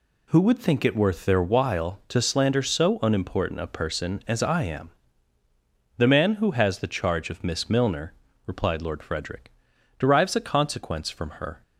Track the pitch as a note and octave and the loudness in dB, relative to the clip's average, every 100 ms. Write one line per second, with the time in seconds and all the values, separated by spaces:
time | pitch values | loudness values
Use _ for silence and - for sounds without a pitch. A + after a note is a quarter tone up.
0 | _ _ _ D#3+ G3 B3 - C#3 B2 A2 | _ _ _ 4 4 2 0 2 0 2
1 | G2+ F2+ - F#2 F2+ A#2+ C3+ F2+ E2+ G2 | 0 2 2 2 4 2 2 -2 -4 -8
2 | _ B2 - C#3 C3+ C3+ C3 - E3+ A3 | _ -2 0 0 2 0 -2 0 0 2
3 | A2 G#2 F2+ G2 F2 D2+ E2+ - D#2+ - | 0 0 0 -2 -4 -4 -10 -6 -6 -4
4 | F2 G2 - A2+ B2 E3+ G2+ D2 E2 _ | -6 -6 -6 -2 0 -2 -2 -6 -12 _
5 | _ _ _ _ _ _ _ _ _ - | _ _ _ _ _ _ _ _ _ 2
6 | A#2+ C#3 F#3 G#3 G#3+ B2 G2+ F#2 F2+ - | 6 6 4 2 0 2 2 0 -6 -4
7 | F#2 E2+ - F2 F2+ D#2+ - A#2 A#2 D2+ | -2 -2 -4 -6 -4 -4 0 0 0 -2
8 | D#2+ _ _ _ - F#2 F#2+ E2 E2 D2+ | -10 _ _ _ -12 -4 -2 -2 -4 -8
9 | - D#2 C#2+ - - _ _ _ _ _ | -6 -8 -8 -16 -18 _ _ _ _ _
10 | C3 C#3+ F#3 - - C#3+ D3 - - D#2+ | 4 4 4 -2 0 0 0 -4 -6 -6
11 | - - D#2 - D2+ D#2 _ | -6 -8 -10 -8 -12 -12 _